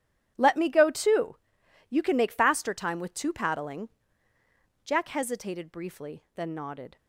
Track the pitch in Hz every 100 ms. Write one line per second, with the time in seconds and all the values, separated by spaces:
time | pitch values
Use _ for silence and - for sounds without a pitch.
0 | _ _ _ - 262 269 330 320 311 -
1 | 427 427 - - _ _ _ _ _ 269
2 | - 262 226 - 240 302 - 196 175 170
3 | 180 - 294 339 175 156 147 143 226 _
4 | _ _ _ _ _ _ _ _ - 302
5 | 339 269 247 240 202 175 160 170 175 -
6 | 147 156 _ - 165 160 143 143 123 _